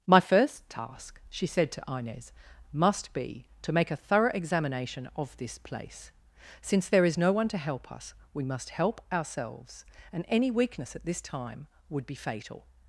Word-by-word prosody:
"My 185 0 +12
first 190 - +4
task," - - -11
she 185 - -3
said 170 -4 +2
to - - -8
Inez, 125 - -7 0.4
"must 180 +7 +3
be 125 -3 -7
to 160 - -4
make 170 0 +4
a 155 - -3
thorough 210 - +5
examination 145 -8 -2
of 150 -4 -6
this 125 -4 -8
place. - - -12 0.5
Since 190 -2 +2
there 190 -3 +7
is 170 -1 +3
no 180 +3 +5
one 225 +1 +2
to 205 - -2
help 150 -6 -5
us, - - -13 0.2
we 140 -2 -4
must 130 -2 -5
help 190 +7 0
ourselves, 170 -4 -5 0.3
and 170 0 -5
any 240 +3 +4
weakness 235 - -1
at - - -12
this 175 +1 -3
time 130 +1 -9 0.2
would 140 -5 -4
be 140 - -9
fatal." 105 - -8
165 Hz, 175 wpm, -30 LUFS, 130-190 Hz, 0.5 s, My